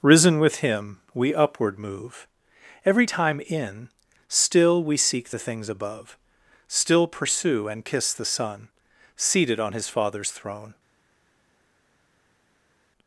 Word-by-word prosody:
Risen 160 +2 +8
with 155 -1 +3
Him, 105 -3 -3 0.2
we 125 +4 0
upward 115 -9 0
move; 105 +3 -13 0.6
every 235 +6 +5
time 165 -9 0
in 120 - -8 0.4
Still 170 -1 +4
we 150 -1 -1
seek 125 -3 +1
the 120 - -9
things 115 -2 -9
above, 105 0 -11 0.5
Still 170 +1 +3
pursue 165 - -1
and 105 +1 -10
kiss - - -1
the - - -9
Son, 105 +1 -4 0.5
Seated 165 - +2
on 110 -2 -4
His 110 -2 -6
Father's 105 -1 -3
throne. 105 +1 -14
120 Hz, 120 wpm, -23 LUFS, 105-160 Hz, 0.6 s, Risen